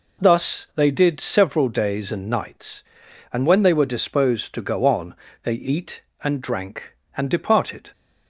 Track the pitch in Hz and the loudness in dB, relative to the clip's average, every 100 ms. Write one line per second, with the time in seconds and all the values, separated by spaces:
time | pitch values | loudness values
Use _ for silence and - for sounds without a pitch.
0 | _ _ 175 170 - - - - 147 131 | _ _ 4 4 2 -10 -8 0 0 4
1 | 180 151 - - 180 160 131 113 104 101 | 2 2 0 2 2 2 0 0 -2 -2
2 | 101 101 98 117 - - - - _ _ | -6 -6 -2 -4 -4 -14 -16 -16 _ _
3 | - - _ 120 135 196 190 156 135 120 | -20 -20 _ -2 2 4 4 4 0 -2
4 | - 143 135 113 - - 98 95 135 104 | -2 0 0 -2 -6 -8 -6 0 0 0
5 | 87 - - _ - 117 131 156 - - | -6 -16 -20 _ -6 -6 -4 -6 -6 -18
6 | _ _ 147 143 123 104 95 - - _ | _ _ -6 -4 -4 -6 -6 -12 -18 _
7 | _ - 139 165 - 220 - 110 - _ | _ -6 -2 -2 2 0 0 -12 -20 _
8 | _ _ | _ _